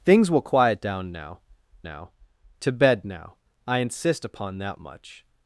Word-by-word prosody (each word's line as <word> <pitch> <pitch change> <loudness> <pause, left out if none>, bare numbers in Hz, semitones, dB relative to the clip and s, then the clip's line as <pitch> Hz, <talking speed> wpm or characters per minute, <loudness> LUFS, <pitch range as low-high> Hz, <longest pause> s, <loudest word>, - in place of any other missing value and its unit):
"Things 195 +1 +6
will 150 -3 +4
quiet 120 -6 +3
down 95 -3 -6
now 85 +1 -14 0.4
now." - - -15 0.5
"To 140 - -1
bed 125 -2 +4
now; 95 -5 -14 0.3
I 125 0 0
insist 125 +7 -2
upon 95 -2 -10
that 100 0 -8
much." - - -19
115 Hz, 155 wpm, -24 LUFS, 95-135 Hz, 0.5 s, Things